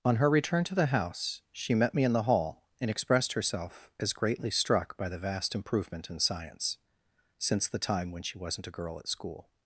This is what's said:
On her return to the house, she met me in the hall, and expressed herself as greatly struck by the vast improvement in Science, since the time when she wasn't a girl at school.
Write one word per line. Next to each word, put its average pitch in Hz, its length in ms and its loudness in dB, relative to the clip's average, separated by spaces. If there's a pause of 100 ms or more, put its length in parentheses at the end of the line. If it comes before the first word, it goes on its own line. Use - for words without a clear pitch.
On 123 120 6
her 143 160 6
return 156 320 4
to 180 100 -4
the 175 140 2
house, 98 640 -2
she - 240 0
met 117 180 4
me 139 100 4
in 123 100 4
the 113 100 2
hall, 95 440 2 (140)
and 120 80 -2
expressed - 440 2
herself - 680 -4
as - 140 -2
greatly 113 360 -2
struck - 480 0
by 95 100 -4
the 90 120 -6
vast 95 340 -4
improvement 95 560 -4
in 82 100 -8
Science, - 600 -4 (580)
since - 300 0
the - 100 -6
time 90 340 -2
when 85 120 -8
she - 160 -8
wasn't 87 260 -6
a 90 60 -8
girl 85 260 -6
at - 100 -12
school. - 440 -8 (140)